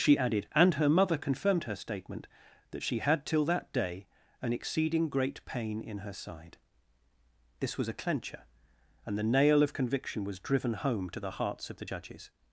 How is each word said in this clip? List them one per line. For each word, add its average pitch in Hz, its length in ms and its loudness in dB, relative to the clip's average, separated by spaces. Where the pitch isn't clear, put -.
She 147 160 6
added 113 360 0
(and 170 200 6
her 143 160 2
mother 175 260 4
confirmed 170 500 0
her 107 100 -4
statement), 95 500 -8
that - 100 -8
she - 160 -2
had 147 260 0
till 151 220 2
that 170 260 -2
day 95 360 -2
"an 120 100 -2
exceeding 160 580 0
great 135 360 -2
pain 110 340 -4
in 107 200 -6
her 101 140 -8
side." 82 440 -12
This - 180 -4
was 117 100 0
a 110 60 -4
clencher, - 520 -4
and 104 100 -2
the 107 140 2
nail 143 320 6
of 143 120 2
conviction 123 500 -2
was 98 160 -6
driven 127 340 0
home 101 380 -2
to - 80 -8
the 98 180 -6
hearts 104 320 -4
of - 80 -10
the 113 80 -8
judges. - 480 -10